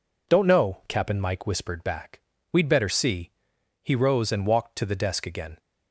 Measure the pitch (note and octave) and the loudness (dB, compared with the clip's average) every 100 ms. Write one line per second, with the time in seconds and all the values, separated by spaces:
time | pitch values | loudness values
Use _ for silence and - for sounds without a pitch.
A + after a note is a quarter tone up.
0 | _ _ _ F3 F#3 F3+ G#2 F#2+ - - | _ _ _ 4 6 4 4 -4 -6 -4
1 | G2 G2+ F#2+ F#2+ - F#2 - E2+ F#2 D#2+ | -2 -2 -2 -4 -4 -6 -6 -6 -6 -8
2 | - - _ _ _ E3+ D3 C#3+ G2 - | -12 -20 _ _ _ -2 2 2 2 0
3 | C3+ F2+ E2+ _ _ _ _ _ - B2+ | -2 -2 -8 _ _ _ _ _ -4 0
4 | C3+ C3 A2 G#2 G2 A#2 - - G#2 G2 | 2 2 0 -2 2 0 0 -8 -4 -2
5 | G#2 - F#2 F2 D#2+ D#2+ _ _ _ | -2 -4 -8 -10 -12 -16 _ _ _